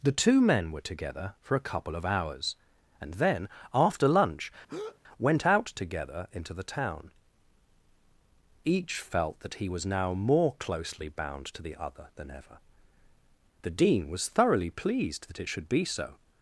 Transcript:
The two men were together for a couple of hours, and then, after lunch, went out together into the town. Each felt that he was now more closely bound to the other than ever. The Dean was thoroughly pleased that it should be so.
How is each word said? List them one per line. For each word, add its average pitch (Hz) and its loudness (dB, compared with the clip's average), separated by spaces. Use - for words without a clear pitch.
The 139 4
two 262 6
men 113 4
were 78 -8
together 87 -8
for - 0
a 139 -4
couple 87 -4
of 85 -6
hours, 82 -2
and - -8
then, 110 0
after 147 4
lunch, 147 2
went 147 2
out 196 4
together 82 -8
into 82 -8
the 90 -8
town. 98 -6
Each 180 0
felt 82 0
that - -10
he 98 -4
was 87 -4
now 95 0
more 135 4
closely 80 -6
bound 71 -8
to - -14
the 80 -10
other 76 -10
than 71 -12
ever. 69 -16
The 87 -4
Dean 95 2
was 82 -6
thoroughly 139 4
pleased 190 -4
that - -12
it 90 -6
should - -8
be - 2
so. - -6